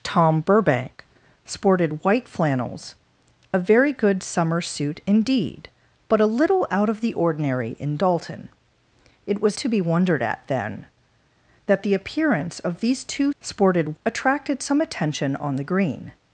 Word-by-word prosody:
Tom 160 -2 +3
Burbank 200 +6 +2 0.4
sported 170 -6 +1
white 215 +6 +2
flannels, 135 -8 -3 0.6
a 190 - +3
very 225 +10 +5
good 205 -8 +1
summer 170 -1 -1
suit 150 -3 -5
indeed, 220 +6 +1 0.4
but 220 -1 +4
a - - +6
little 320 - +2
out 205 +4 +2
of 220 -1 -3
the 230 -1 -1
ordinary 140 -8 -1
in 145 +2 -4
Dalton. 180 -1 -1 0.8
It 205 0 -2
was 210 -2 +1
to 275 - -2
be 225 -4 +1
wondered 170 -5 +1
at, 115 - -3
then, - - -4 0.8
that 195 -1 +3
the 200 -2 +2
appearance 285 - -1
of 175 0 -5
these 255 +3 0
two 280 0 -1
sported 170 -7 +1
attracted 275 +4 -1
some 285 +1 +1
attention 150 - -2
on 140 -2 -4
the 140 - -4
Green. 185 +6 -2
190 Hz, 145 wpm, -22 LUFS, 160-225 Hz, 0.8 s, a